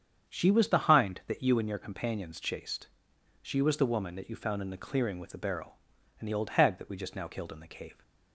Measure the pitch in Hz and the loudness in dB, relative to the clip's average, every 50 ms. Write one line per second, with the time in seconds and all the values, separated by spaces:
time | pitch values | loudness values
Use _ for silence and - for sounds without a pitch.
0 | _ _ _ _ _ _ - - - 185 202 226 214 - - 165 - - 156 139 | _ _ _ _ _ _ -4 2 4 6 6 6 4 4 2 2 6 6 6 6
1 | 110 98 92 - - - 107 - 127 127 123 117 110 107 104 98 - - 98 - | 6 2 -4 -10 -6 -6 -6 0 2 2 4 4 2 0 -4 -4 -6 -8 -6 -4
2 | - 117 113 104 92 80 82 - - - - - - - - - - _ _ _ | -4 -4 -2 -4 -6 -8 -10 -8 -6 -6 -6 -6 -6 -8 -10 -10 -10 _ _ _
3 | _ _ _ _ _ _ _ _ _ - - 135 139 151 143 - 139 120 117 107 | _ _ _ _ _ _ _ _ _ -4 0 2 2 2 4 2 2 2 2 -2
4 | 98 87 87 95 - - 113 - - 113 104 101 98 95 95 92 - - - 135 | -2 -4 -6 -8 -8 -8 -10 -6 -4 -4 -2 -2 -4 -6 -6 -8 -10 -2 0 0
5 | 123 110 92 87 90 - - 92 - 98 92 82 80 - - _ _ _ _ _ | 0 0 -2 -6 -8 -10 -10 -6 -4 -4 -4 -4 -6 -12 -18 _ _ _ _ _
6 | _ _ _ _ 113 104 107 104 110 - - - 156 117 92 - - - 101 92 | _ _ _ _ -6 -2 -2 -2 -2 0 4 6 6 6 4 -2 -10 -10 -8 -8
7 | 95 - - 95 87 80 - - 85 85 82 78 80 80 - - 85 80 - _ | -8 -8 -6 -8 -8 -6 -6 -8 -8 -8 -10 -12 -14 -16 -14 -14 -14 -14 -14 _
8 | _ _ _ _ _ _ | _ _ _ _ _ _